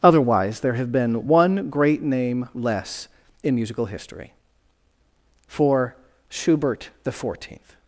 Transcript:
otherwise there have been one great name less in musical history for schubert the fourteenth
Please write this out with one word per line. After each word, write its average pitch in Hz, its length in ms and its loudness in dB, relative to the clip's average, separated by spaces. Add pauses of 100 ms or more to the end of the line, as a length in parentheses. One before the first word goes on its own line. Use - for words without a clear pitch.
otherwise 120 580 4
there 127 120 0
have 120 180 -4
been 120 380 0
one 175 400 4
great 147 340 0
name 123 520 -2
less 117 540 -6 (340)
in 135 140 0
musical 117 300 -4
history - 460 -14 (1160)
for 135 480 0 (340)
schubert 147 640 -2 (140)
the 123 80 -6
fourteenth - 600 -12 (160)